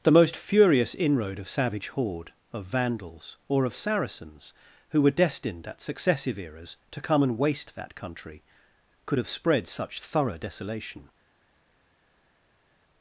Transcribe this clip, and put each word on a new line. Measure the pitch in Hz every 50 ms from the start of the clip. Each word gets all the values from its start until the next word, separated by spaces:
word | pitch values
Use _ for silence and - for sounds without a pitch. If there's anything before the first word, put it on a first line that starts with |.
| _
The | 156
most | 147 165 170 156 -
furious | - - - 196 208 208 185 151 127 117 - -
inroad | - 180 147 147 123 107 98 98
of | 98 95
savage | - - - 131 120 101 104 - -
horde, | - 143 127 104 90 82 82 - _ _ _ _
of | - 107 95
Vandals, | 90 - 127 127 123 120 107 101 85 82 80 - - - _ _
or | _ 139 135 131
of | 123 -
Saracens, | - - 208 214 202 147 - - - 82 78 78 73 - - _ _ - - _ _ _ _
who | - 156
were | 139 143
destined | 143 170 175 156 - - - 117 87 85 85
at | 104 - -
successive | - - 147 - - 185 160 139 - 135 107 101
eras | 90 78 76 80 85 85 - _ _ _
to | - 147
come | - - 160 147
and | 139 127 113
waste | 107 139 151 143 - - - -
that | - 92 - -
country, | - - 92 82 - - 80 78 80 _ _ _ _ _ _ _ _ _ _ _ _ _
could | - 143
have | 131 110
spread | - - - - 170 156 120 90
such | - - - 107 - - -
thorough | - - - 160 139 120 85
desolation. | 80 - 98 - - 95 98 113 110 - - - - 71 67 _ _ _ _ _ _ _ _ _ _ _ _ _ _ _ _ _ _ _ _ _ _ _ _ _ _ _ _ _ _ _ _ _ _ _ _ _ _